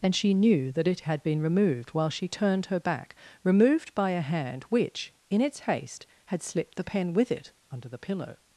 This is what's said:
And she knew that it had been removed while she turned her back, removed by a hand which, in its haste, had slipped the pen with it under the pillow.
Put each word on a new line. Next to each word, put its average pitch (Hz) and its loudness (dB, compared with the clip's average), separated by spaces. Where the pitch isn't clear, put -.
And 190 2
she 202 2
knew 190 4
that 156 0
it 180 0
had 156 -2
been 151 0
removed 160 0
while 156 0
she 180 -6
turned 190 0
her 185 -2
back, - -4
removed 226 4
by 196 0
a 175 -2
hand 135 -4
which, - -2
in 208 2
its 285 -2
haste, - -6
had 175 -4
slipped - -6
the 180 -6
pen 180 -4
with 233 0
it - -8
under 127 -12
the 120 -14
pillow. 160 -8